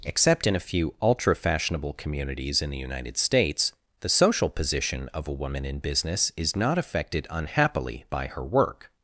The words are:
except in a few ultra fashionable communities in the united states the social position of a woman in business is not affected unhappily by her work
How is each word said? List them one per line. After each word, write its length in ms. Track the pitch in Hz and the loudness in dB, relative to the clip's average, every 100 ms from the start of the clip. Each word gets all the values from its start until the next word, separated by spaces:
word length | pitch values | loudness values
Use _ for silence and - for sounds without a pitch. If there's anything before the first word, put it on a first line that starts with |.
except 440 | - - 165 165 - | -4 4 4 6 4
in 80 | |
a 40 | 92 | 0
few 360 | - 90 80 - | 0 0 0 2
ultra 340 | 110 123 - | 2 4 4
fashionable 580 | 82 90 78 - 80 71 | 4 2 0 0 -2 -4
communities 680 | - 78 71 69 65 67 71 | -6 -6 -4 -4 -4 -2 -2
in 80 | 73 | -2
the 80 | 67 | -6
united 400 | 65 67 62 - | -6 -8 -6 -4
states 540 | - 131 82 - - _ _ _ | 2 2 2 0 -4 _ _ _
the 80 | - | -2
social 400 | - 190 - 80 | 4 4 4 0
position 600 | - 76 71 - 65 65 | 0 0 0 -2 -4 -6
of 140 | 82 73 | -6 -6
a 40 | |
woman 300 | 69 67 69 | -4 -4 -4
in 140 | 69 71 | -4 -4
business 520 | 76 71 80 87 - | -2 -2 -2 -2 -2
is 200 | - 80 | -2 -2
not 220 | - 117 175 | 0 0 0
affected 500 | - 85 71 80 - | -2 -4 -2 -4 -4
unhappily 760 | 82 76 - 151 - 64 62 - | -6 -2 0 0 0 -4 -8 -6
by 160 | 69 67 | -4 -4
her 160 | - | -6
work 460 | 65 123 104 - - _ | 0 2 2 -2 -20 _